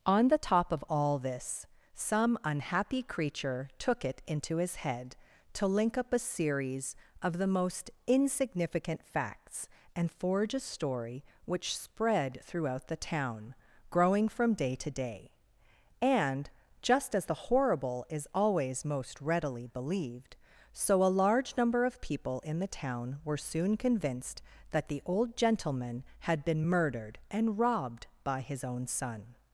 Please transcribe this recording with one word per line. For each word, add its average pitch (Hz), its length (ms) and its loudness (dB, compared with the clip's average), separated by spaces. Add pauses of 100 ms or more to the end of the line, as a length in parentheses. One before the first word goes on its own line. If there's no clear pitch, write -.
On 214 240 6
the 302 100 6
top 175 320 2
of 151 180 -2
all 147 300 2
this 127 480 -6 (260)
some 226 500 2
unhappy 180 600 0
creature 139 760 -2
took - 260 0
it 135 220 -4
into 156 320 -2
his 175 200 -2
head 127 380 -6 (380)
to 202 140 0
link 214 280 2
up 254 160 -2
a 247 80 2
series 135 760 -2 (260)
of 170 160 -2
the 190 100 0
most 185 440 -2 (160)
insignificant 226 1000 0
facts - 640 -6 (260)
and 170 140 0
forge 196 460 -2
a 269 40 -2
story 127 640 -4 (220)
which - 320 -4
spread 180 680 0
throughout 135 440 -2
the 160 80 -4
town, 123 580 -4 (380)
growing 190 360 4
from 233 280 2
day 131 200 0
to - 140 -6
day, 123 400 -6 (720)
and, 147 480 2 (320)
just - 320 2
as 190 120 2
the - 260 -4
horrible 143 580 2
is 151 240 -6
always 175 500 2
most 143 380 -4
readily 139 460 -2
believed, 127 680 -4 (380)
so 190 300 4
a 190 140 4
large 214 400 2
number 240 280 4
of 247 160 -2
people 131 420 -4
in 156 140 -2
the 190 100 -2
town 127 560 -4
were 151 140 -2
soon 185 400 0
convinced 156 640 -2 (300)
that 156 160 0
the 143 180 -4
old 226 300 0
gentleman 131 680 0 (180)
had 160 220 0
been 160 220 2
murdered 143 540 0 (120)
and 220 280 0
robbed 190 480 -2 (180)
by 135 160 -2
his 135 240 -6
own 123 220 -4
son. 117 480 -6 (200)